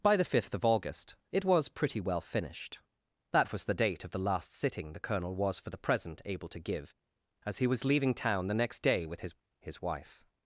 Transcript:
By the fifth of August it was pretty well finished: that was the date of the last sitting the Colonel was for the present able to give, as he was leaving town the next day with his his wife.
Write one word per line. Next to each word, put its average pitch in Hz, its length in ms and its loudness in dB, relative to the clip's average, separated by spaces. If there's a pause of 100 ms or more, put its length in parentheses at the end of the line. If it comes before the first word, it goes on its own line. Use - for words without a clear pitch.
By 208 140 6
the 180 80 4
fifth - 300 2
of 101 100 -2
August 110 500 0 (160)
it 190 140 0
was 175 240 4
pretty - 300 -2
well 87 220 0
finished: - 580 -6 (540)
that 147 180 4
was - 140 -4
the 101 100 2
date 98 280 0
of 90 60 -8
the 95 160 -2
last 95 260 0
sitting 80 420 -2
the 85 60 -12
Colonel 92 360 -2
was 98 240 0
for - 100 -10
the - 80 -8
present 92 480 -4
able 90 240 -6
to - 100 -10
give, 80 320 -4 (540)
as 104 140 -4
he 127 80 4
was 123 180 0
leaving 135 300 2
town 95 320 0
the 104 80 0
next 117 260 0
day 107 240 2
with 80 140 -8
his 90 160 -8 (240)
his - 200 -10
wife. 78 460 -6 (200)